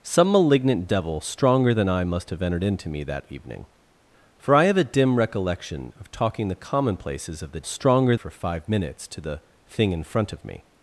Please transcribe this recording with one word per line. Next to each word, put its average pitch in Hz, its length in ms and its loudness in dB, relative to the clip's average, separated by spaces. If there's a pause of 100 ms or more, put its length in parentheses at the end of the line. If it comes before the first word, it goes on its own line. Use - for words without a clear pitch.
Some 180 280 2
malignant 135 560 4
devil 82 340 0
stronger 127 520 2
than 107 140 2
I 92 160 0
must 87 280 -4
have 82 100 -6
entered 87 220 0
into 98 260 -2
me 73 140 -6
that 69 260 -6
evening, 62 380 -14 (720)
for - 180 2
I 151 100 6
have 196 120 2
a 180 60 2
dim 131 320 2
recollection 90 840 -2
of 104 120 -18
talking 113 360 -2
the 92 80 -2
commonplaces 87 880 -4
of 71 100 -12
the 80 120 -8
stronger 127 520 2
for - 160 -6
five 85 380 -6
minutes 92 400 -2
to - 120 -14
the 76 200 -8 (280)
Thing 101 240 0
in 82 100 -4
front 107 300 -2
of - 120 -14
me. - 200 -14 (180)